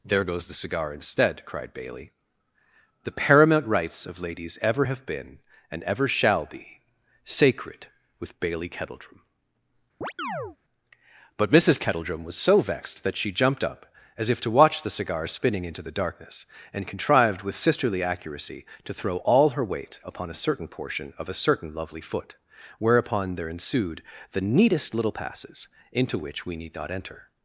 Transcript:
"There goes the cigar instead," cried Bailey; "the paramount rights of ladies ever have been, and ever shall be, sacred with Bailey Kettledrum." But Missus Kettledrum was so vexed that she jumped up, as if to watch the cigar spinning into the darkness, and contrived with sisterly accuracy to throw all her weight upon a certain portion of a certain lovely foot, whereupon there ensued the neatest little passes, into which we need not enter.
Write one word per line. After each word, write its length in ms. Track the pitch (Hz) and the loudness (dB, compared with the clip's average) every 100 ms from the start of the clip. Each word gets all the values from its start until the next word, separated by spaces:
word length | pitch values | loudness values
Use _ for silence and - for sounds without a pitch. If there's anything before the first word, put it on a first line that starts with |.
"There 200 | - 101 | 2 2
goes 240 | 90 87 - | 2 -4 -2
the 60 | |
cigar 400 | - - 85 78 | -4 -2 -2 -4
instead," 520 | 73 - - 113 76 | -4 -4 2 2 0
cried 280 | - 76 62 | -10 -10 -8
Bailey; 380 | 67 62 62 - _ _ _ _ _ _ _ _ _ | -10 -10 -12 -16 _ _ _ _ _ _ _ _ _
"the 80 | - | -10
paramount 560 | - - 143 156 156 113 | -4 6 8 8 6 2
rights 400 | 101 82 - - | 0 0 -2 -4
of 120 | 90 | -4
ladies 380 | 87 85 85 - | -8 -6 -8 -2
ever 240 | 110 120 | 0 2
have 200 | 131 127 | 0 -2
been, 360 | - 71 65 67 _ - _ | -6 -8 -8 -20 _ -20 _
and 120 | 85 | -8
ever 240 | 87 101 135 | -4 -2 0
shall 380 | - 117 90 73 | 2 2 2 -2
be, 360 | 67 - - _ _ _ _ | -12 -18 -20 _ _ _ _
sacred 640 | - - 139 123 - - - _ _ _ | -2 4 4 4 -10 -16 -20 _ _ _
with 200 | - _ | -16 _
Bailey 300 | 87 82 87 | -4 -4 -6
Kettledrum." 500 | - 80 62 - _ _ _ _ _ _ _ _ _ - - 1077 698 440 302 _ _ _ _ _ - - - | -8 -10 -10 -18 _ _ _ _ _ _ _ _ _ -12 -8 -8 -6 -10 -14 _ _ _ _ _ -20 -20 -2
But 140 | 104 | 6
Missus 280 | 147 175 143 | 6 6 4
Kettledrum 460 | - 85 85 82 | 2 -2 -4 -6
was 100 | 82 | -4
so 260 | - - 202 | 0 4 4
vexed 440 | 101 82 - - | 4 -4 -6 -4
that 120 | 98 - | -4 -2
she 140 | 107 | -4
jumped 320 | 90 131 135 | 2 2 2
up, 220 | - - - - - - | -4 -4 -20 -20 -20 -6
as 120 | 113 | -2
if 120 | 117 | 0
to 100 | 117 | 2
watch 320 | 117 156 - | 6 6 6
the 80 | 104 | -2
cigar 380 | - 95 82 80 | -2 -2 -4 -4
spinning 340 | - 127 101 | 0 0 0
into 200 | 87 80 | -4 -8
the 80 | 80 | -8
darkness, 520 | 87 87 - 80 - - - - | -4 -4 -6 -14 -14 -14 -20 -10
and 160 | 101 95 | -8 -8
contrived 540 | 98 - 139 117 92 | -6 4 6 6 0
with 140 | 98 - | -4 0
sisterly 460 | 165 151 123 92 | 2 2 0 0
accuracy 640 | 90 90 78 71 - 69 - - | -2 -4 -8 -8 -8 -8 -16 -18
to 100 | - | -12
throw 240 | 98 98 90 | -6 -4 -2
all 340 | - 123 151 | 4 4 4
her 140 | 131 | 0
weight 340 | 107 78 - - | -4 -4 -8 -14
upon 280 | 92 - 87 | -14 -10 -6
a 40 | |
certain 340 | 80 - 147 80 | -4 -2 -4 -8
portion 440 | - 69 - 71 - | -10 -8 -8 -10 -10
of 100 | 85 | -6
a 60 | |
certain 400 | 95 - 139 80 | 0 0 0 -2
lovely 260 | 80 80 80 | -8 -8 -10
foot, 360 | - - - - _ - - - | -6 -8 -8 -20 _ -20 -20 -2
whereupon 560 | 110 120 - 104 92 | 4 4 4 -2 -2
there 140 | 90 82 | -4 -6
ensued 540 | 85 - 135 92 - - - - | 0 2 2 0 -6 -16 -20 -6
the 80 | 95 | -2
neatest 540 | 98 131 226 156 - | 2 4 6 4 0
little 180 | 113 110 | 0 -2
passes, 540 | - 67 - - - - _ _ | -2 -8 -10 -14 -14 -20 _ _
into 260 | 123 127 98 | -2 0 -2
which 300 | 73 - - | -6 -8 -8
we 80 | |
need 200 | 82 82 78 | -8 -8 -8
not 160 | 76 | -6
enter. 380 | 95 - - - _ | -6 -8 -16 -20 _